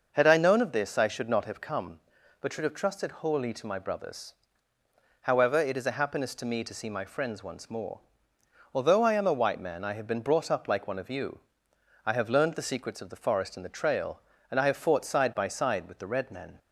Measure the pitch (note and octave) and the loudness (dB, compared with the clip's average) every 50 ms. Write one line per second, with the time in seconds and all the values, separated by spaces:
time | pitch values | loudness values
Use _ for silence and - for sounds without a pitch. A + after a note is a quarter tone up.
0 | _ _ _ - D3 D#3 D#3+ E3 E3 F3+ G3+ A3+ B3 E3+ B2 A2 G2+ - - B2+ | _ _ _ 6 8 8 8 8 8 6 6 4 2 0 0 -2 -2 0 2 2
1 | A2 G#2+ - - B2 A2+ A#2+ G#2 F#2+ G#2+ G2+ - - - D#3 B2+ F#2+ E2+ E2 D#2+ | 2 2 0 -4 -2 0 0 0 0 -2 -10 -10 -8 -6 -6 -6 -6 -6 -12 -18
2 | _ _ _ _ _ _ _ _ - C3+ - - D#3 D3 D3+ - - G3 F#3+ - | _ _ _ _ _ _ _ _ -8 -6 -6 -2 -4 -4 -4 -2 -4 -4 -2 -4
3 | - - - - - D#3+ D3+ C#3+ B2 A#2+ G#2+ - - A2 G2 F#2+ F#2 G2 F2 E2+ | -8 -8 -8 -6 -4 -2 0 0 -2 -4 -6 -6 -8 -6 -8 -6 -4 -6 -6 -6
4 | - - - - - - - _ _ _ _ _ _ _ _ _ _ _ _ _ | -8 -12 -12 -12 -14 -16 -18 _ _ _ _ _ _ _ _ _ _ _ _ _
5 | _ _ _ _ - - B2+ B2+ B2 A#2+ C#3 D#3+ D#3 C3+ C3+ C3+ B2 C3+ A2+ C3 | _ _ _ _ 0 2 4 6 6 6 4 2 2 2 -2 -2 -2 -2 0 0
6 | D3 C#3 - D#3 C3+ A#2+ - - C3 A#2+ A#2 A#2 A2 - G2+ - - A2+ G#2 G2 | -2 0 0 -4 -4 -4 -6 -6 -4 -2 -2 -2 -4 -6 -8 -8 -8 -6 -6 -6
7 | F#2+ - - - C#3 A#2+ A2 F#2+ G2+ F2+ E2 E2 - _ A2+ A2+ G#2 F2+ - - | -8 -6 -4 -4 -4 -4 -6 -8 -10 -12 -12 -12 -12 _ -8 -6 -6 -6 -10 -12
8 | _ _ _ _ _ _ _ _ _ _ _ - - _ - C3+ B2 D3+ F#3 G#3+ | _ _ _ _ _ _ _ _ _ _ _ -20 -20 _ -4 0 4 6 6 6
9 | A#3 A3+ G#3+ G#3 G3+ F#3 D#3 B2 A#2 G#2 F#2 - F#2 F2+ E2+ F2 G2 G2+ G#2 A2 | 6 4 2 2 2 2 2 4 2 2 0 -2 -6 -8 -8 -6 -6 -6 -6 -6
10 | G#2+ A2+ A#2 A#2 A2+ C3+ D3+ E3 D#3 - D#3+ C3 - - G#2 G2 - - F#2+ F#2+ | -4 -4 -4 -2 2 2 2 2 2 0 -2 -2 0 0 -2 0 0 -4 -6 -6
11 | F#2 - B2+ C#3 A#2+ F2 - - _ _ _ _ _ _ _ _ _ _ _ _ | -6 -6 -6 -4 -4 -6 -8 -12 _ _ _ _ _ _ _ _ _ _ _ _
12 | _ A2 A2+ B2 A2 A2 A#2+ C#3+ D#3 E3 D#3+ - - - C3+ A#2+ - A#2 G2+ - | _ 0 0 0 0 4 4 4 4 4 0 -4 -4 -4 -4 -4 -4 -8 -8 -8
13 | G#2 F#2 - - - C3 A2 G2 F#2+ - - F#2+ F#2 F#2 - - - D#3 C3+ G2 | -12 -14 -14 -4 0 0 2 2 0 -2 -8 -12 -12 -10 -8 -2 0 0 0 0
14 | E2+ E2+ E2+ - _ _ _ _ _ _ A#2+ C3 C#3 C#3+ C3+ - - E3 D3+ - | -2 -4 -8 -10 _ _ _ _ _ _ 0 2 2 2 0 2 2 2 2 2
15 | - - - D3 C3+ A#2+ - - G2 G2 - - D3 C3 A2 F#2 E2 F2 F2+ _ | 2 0 2 2 2 2 2 -2 -2 -2 -2 -2 0 0 0 -2 -4 -8 -12 _
16 | G2 F#2+ A#2 C3 B2+ - G#2+ F2+ F2 E2 E2+ - _ _ | -8 -4 -4 -4 -4 -4 -10 -12 -12 -14 -16 -20 _ _